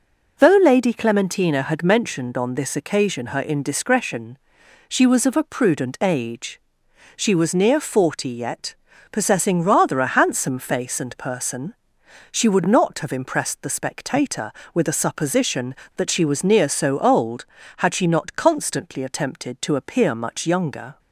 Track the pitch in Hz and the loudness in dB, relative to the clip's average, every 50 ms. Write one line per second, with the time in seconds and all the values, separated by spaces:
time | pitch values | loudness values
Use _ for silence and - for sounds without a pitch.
0 | _ _ _ _ _ _ _ _ 269 320 392 403 381 294 254 262 240 247 220 - | _ _ _ _ _ _ _ _ 6 8 8 8 8 6 6 6 4 2 -2 0
1 | - 226 208 202 190 180 - - 185 170 147 135 135 - 160 147 170 175 202 240 | 0 2 2 2 0 0 -2 -2 0 0 0 0 0 -2 -4 0 2 2 2 2
2 | 214 - - - 127 123 120 127 123 123 127 147 135 - - 151 _ - - 208 | 2 -2 -8 -6 -8 -6 -4 -4 -4 -2 -4 -4 -6 -4 -6 -8 _ -2 0 0
3 | 208 196 - - 120 107 98 139 135 - 151 143 131 143 143 - - - 254 247 | 0 0 -2 -6 -8 -6 -6 -6 -4 -2 -4 -2 -2 -2 -4 -4 0 0 0 0
4 | - - - 120 113 113 131 _ _ _ _ _ _ - - _ _ _ - - | 0 -4 -8 -8 -10 -12 -18 _ _ _ _ _ _ -20 -20 _ _ _ 0 2
5 | 254 247 254 247 - 269 - 311 302 _ - - 262 190 147 - 131 123 - - | 4 4 4 4 2 2 0 0 -4 _ -4 0 0 0 2 0 -2 -6 -4 -2
6 | - 190 170 131 117 113 117 120 - - - _ _ _ _ _ _ _ _ _ | 0 0 0 -2 -4 -6 -10 -12 -14 -16 -16 _ _ _ _ _ _ _ _ _
7 | - - _ - - 226 196 160 165 156 - 180 196 226 277 311 - - - 220 | -20 -20 _ -4 0 0 2 2 2 2 2 2 4 4 2 2 -2 0 2 2
8 | 185 156 - - - 135 120 117 117 117 - _ - - - _ _ _ _ - | 2 2 0 -4 -8 -8 -8 -6 -6 -8 -8 _ -12 -14 -14 _ _ _ _ -20
9 | - _ - 220 190 - 202 185 - 208 185 175 165 190 226 320 381 - 151 131 | -20 _ -6 -4 0 2 0 2 2 0 0 0 2 4 4 4 4 2 0 -2
10 | 131 123 - - 320 370 240 - - - 131 127 - - 147 123 123 127 - - | -2 0 2 2 2 2 0 -4 -4 -4 -4 -6 -4 -4 -4 -4 -4 -6 -8 -8
11 | 139 123 - - - 139 127 123 - - - 123 135 190 - _ _ _ _ _ | -8 -8 -10 -10 -8 -8 -8 -6 -8 -8 -8 -8 -10 -10 -12 _ _ _ _ _
12 | _ _ - - - _ - - - 226 190 190 165 180 220 285 - - - - | _ _ -20 -20 -20 _ -4 0 2 4 4 4 4 6 4 4 4 2 -2 -10
13 | - 143 143 127 131 - - 151 135 - - _ - 147 - - - 135 - - | -8 -6 -6 -6 -6 -4 -4 -4 -2 -2 -8 _ -6 -8 -6 -4 -6 -6 -8 -8
14 | - - - 277 294 - - - 110 107 _ - - - _ 175 156 - 143 - | -8 -2 0 0 0 -2 -4 -10 -10 -10 _ -18 -20 -4 _ 0 0 0 -2 -2
15 | - 160 - - 160 139 - 170 165 - - 135 123 127 127 - - - _ - | -2 -4 -2 -2 -4 0 0 0 0 0 -4 -4 -6 -6 -10 -14 -20 -16 _ -6
16 | 185 - - - 170 147 143 139 - 185 220 214 156 - - - 165 139 135 - | -4 -2 0 0 2 0 0 0 2 4 4 4 4 2 0 -2 0 0 0 2
17 | - 240 269 190 120 113 117 127 - _ _ - - - - - - 180 - - | 2 4 4 4 2 -2 -6 -10 -12 _ _ -20 -20 -20 -6 -2 -2 0 0 0
18 | 185 170 165 160 - - _ - - 320 330 294 - - - 139 175 _ - 139 | 0 2 2 0 -2 -4 _ 2 2 2 2 2 -4 -4 -6 -6 -8 _ -8 -8
19 | 131 131 - - 151 127 - - - 127 123 _ - - 151 131 _ - - 254 | -8 -8 -6 -6 -6 -6 -6 -10 -12 -12 -10 _ -4 -2 -2 -2 _ -2 0 2
20 | 233 160 117 113 117 113 _ - - 160 170 185 180 143 117 117 113 127 147 _ | 2 2 2 -2 -6 -6 _ -6 -2 0 0 0 0 -4 -6 -8 -14 -16 -18 _
21 | _ _ | _ _